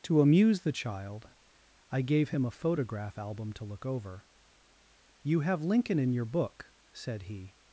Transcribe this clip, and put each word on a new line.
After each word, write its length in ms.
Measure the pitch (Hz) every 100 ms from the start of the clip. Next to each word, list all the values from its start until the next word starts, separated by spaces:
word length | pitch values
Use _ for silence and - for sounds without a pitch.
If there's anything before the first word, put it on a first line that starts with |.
To 180 | - 156
amuse 400 | 143 170 220 190
the 100 | 156
child 580 | - 120 98 98 107 - _ _ _ _ _ _
I 100 | -
gave 280 | 127 151 151
him 180 | 147
a 60 | 123
photograph 680 | - 165 165 113 107 104 -
album 340 | 104 104 107
to 120 | -
look 200 | 107 101
over. 380 | 131 131 101 92 _ _ _ _ _ _ _ _ _ _
"You 180 | 143 165
have 200 | 151 180
Lincoln 380 | 160 233 233 165
in 140 | 127
your 120 | 123
book!" 460 | 117 156 120 - - _ _
said 300 | - - 110
he. 340 | 92 104 95 _ _